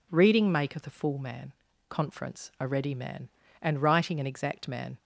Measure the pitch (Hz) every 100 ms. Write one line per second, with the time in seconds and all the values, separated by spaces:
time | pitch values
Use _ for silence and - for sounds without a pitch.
0 | _ 165 202 220 208 160 143 - - -
1 | 151 139 131 120 139 - _ _ _ -
2 | 143 - - - - _ 131 139 143 127
3 | 123 - 127 _ _ _ 160 143 151 165
4 | 160 156 135 131 143 - - 123 123 131